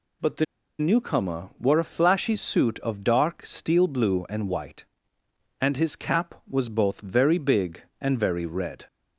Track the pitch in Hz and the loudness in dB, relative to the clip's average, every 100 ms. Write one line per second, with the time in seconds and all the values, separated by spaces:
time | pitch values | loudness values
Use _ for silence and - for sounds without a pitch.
0 | _ _ 160 - 160 _ _ - 151 233 | _ _ -4 -2 -4 _ _ -4 2 2
1 | - 139 92 85 95 _ 123 156 160 - | 2 -2 0 -6 -10 _ 2 2 0 2
2 | 170 190 - 214 - 185 123 107 117 101 | 2 2 0 -4 0 2 2 0 -6 -2
3 | 101 120 156 - - - - 170 180 131 | 2 2 2 -4 -12 -8 0 2 2 2
4 | 107 92 90 107 101 87 73 - _ _ | 2 2 -2 -4 -2 -4 -6 -16 _ _
5 | _ _ _ _ _ _ 139 135 160 - | _ _ _ _ _ _ -2 0 -2 -2
6 | - 147 175 - - 135 117 107 101 - | -2 -4 -4 -16 -4 -4 -2 0 0 -2
7 | 98 113 143 170 139 113 90 82 - _ | -2 2 2 2 2 2 0 -6 -20 _
8 | 135 131 101 87 85 87 85 65 - _ | -2 0 0 0 -4 -4 -6 -8 -18 _
9 | _ | _